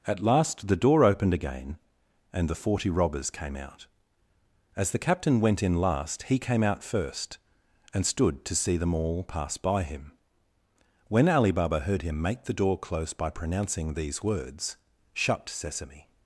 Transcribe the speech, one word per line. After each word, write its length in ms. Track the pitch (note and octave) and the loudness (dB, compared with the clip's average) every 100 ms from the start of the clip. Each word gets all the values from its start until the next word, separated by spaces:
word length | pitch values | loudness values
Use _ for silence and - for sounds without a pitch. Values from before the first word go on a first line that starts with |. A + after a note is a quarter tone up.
| - | -6
At 160 | G2+ | -2
last 440 | G#2+ C#3 D#3 - G2 | 4 4 2 -4 0
the 80 | |
door 280 | F#2 A#2+ D#3 | 4 6 8
opened 300 | A2+ G2 G2 | 6 6 2
again, 440 | F2 C#2+ C2 C2+ E2 _ _ _ _ _ | 0 -2 -8 -10 -12 _ _ _ _ _
and 160 | F2+ E2 | -2 0
the 120 | D#2+ | 0
forty 280 | A2 G2+ G2+ | 0 0 0
robbers 400 | F2 E2+ C#2+ C2+ | 2 2 0 -8
came 260 | - D2+ | -8 -8
out. 300 | C#2 C#2 - - _ _ _ _ _ _ _ _ | -8 -12 -16 -20 _ _ _ _ _ _ _ _
As 160 | - G2 | -4 -2
the 140 | - | -2
captain 360 | - F3+ D#3+ A#2+ | 0 0 2 4
went 200 | A2 G2+ | 4 4
in 140 | F#2+ | 2
last, 480 | F2 F#2 C#2+ D#2 - | 2 2 0 -4 -10
he 160 | - C3 | -2 -2
came 240 | - A#2+ | 0 0
out 200 | G#2 G2 | 2 0
first, 540 | - A2 C#2 - - - _ _ _ _ _ | -4 -4 -4 -8 -12 -14 _ _ _ _ _
and 120 | G2 | -2
stood 380 | F#2 - A2 C#2 | -2 2 2 2
to 100 | - | -6
see 220 | E2 - F2 | -4 0 0
them 180 | E2+ | 0
all 280 | E2 E2 E2+ | 0 0 -4
pass 340 | F2+ E2 C#2+ - | -4 -6 -6 -4
by 260 | F#2 G2 | 0 0
him; 300 | D#2 D2 C#2+ _ _ _ _ _ _ _ _ _ _ | -2 -8 -14 _ _ _ _ _ _ _ _ _ _
when 220 | A2 E3 | 4 6
Ali 220 | D#3 G#2+ | 6 4
Baba 300 | F2+ E2 D#2 | 4 2 0
heard 200 | D2 G2 | 0 -2
him 180 | D#2+ D2+ | -2 -2
make 260 | E2 - | -2 -4
the 140 | - G2+ | -6 0
door 200 | G2 F2+ | 0 0
close 340 | - E2 D#2+ | -4 -4 -4
by 160 | - D#2+ | -4 -6
pronouncing 640 | - E2 F#2 G2+ - D#2 | -4 -4 -2 -2 -4 -4
these 300 | D2+ D2+ C#2 | -4 -6 -4
words, 540 | G#2 G2 C2 C#2+ - - _ _ _ | -4 -4 -6 -10 -10 -12 _ _ _
"Shut, 340 | - - G#2+ - | -4 -2 -2 -4
Sesame." 600 | - F2 - C#2+ C#2+ _ _ | -10 -8 -10 -12 -16 _ _